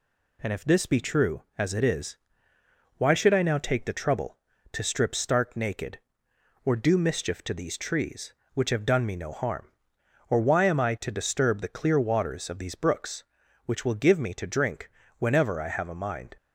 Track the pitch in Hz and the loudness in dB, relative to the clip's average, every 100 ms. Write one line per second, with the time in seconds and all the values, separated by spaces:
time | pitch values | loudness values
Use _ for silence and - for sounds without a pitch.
0 | _ _ _ _ 113 104 147 175 - 131 | _ _ _ _ -6 -4 2 2 4 0
1 | - 151 104 76 _ - 98 101 123 78 | 2 2 2 0 _ -4 -2 2 2 0
2 | 76 - _ _ _ _ _ _ _ _ | -6 -14 _ _ _ _ _ _ _ _
3 | 131 160 208 196 170 151 - 127 - - | 2 4 4 4 2 0 0 -2 -2 -4
4 | - 131 - _ _ _ _ - 107 - | -2 -2 -2 _ _ _ _ -8 -6 0
5 | 117 - - 123 123 113 110 - 65 - | 0 -2 0 0 0 -4 -4 -4 -10 -10
6 | _ _ _ _ _ _ - 120 151 185 | _ _ _ _ _ _ -2 2 4 4
7 | 170 - - 85 - 87 87 - - 160 | 2 0 -4 -6 -6 -8 -8 -10 -4 -2
8 | 104 - - _ _ - 127 117 104 127 | -2 -8 -16 _ _ -4 0 0 2 0
9 | 117 90 78 - 123 87 - _ _ _ | 0 -4 -8 -6 -4 -6 -10 _ _ _
10 | _ _ _ 120 113 165 190 151 120 113 | _ _ _ 2 4 4 4 4 0 -2
11 | - 101 - - 131 104 95 - 156 156 | -6 -4 -4 0 2 2 -4 -2 2 2
12 | 110 110 82 73 - 92 92 - 160 - | 4 0 0 -6 -8 -8 -8 -2 0 0
13 | - - _ _ _ _ - 113 127 107 | -4 -12 _ _ _ _ -6 -2 -2 4
14 | 147 185 107 90 95 131 131 76 - _ | 4 4 0 -6 -4 -2 -2 -4 -16 _
15 | _ _ 117 143 123 82 80 - 85 85 | _ _ 2 2 2 -2 -4 -4 -6 -6
16 | 101 78 64 - _ | -6 -6 -12 -20 _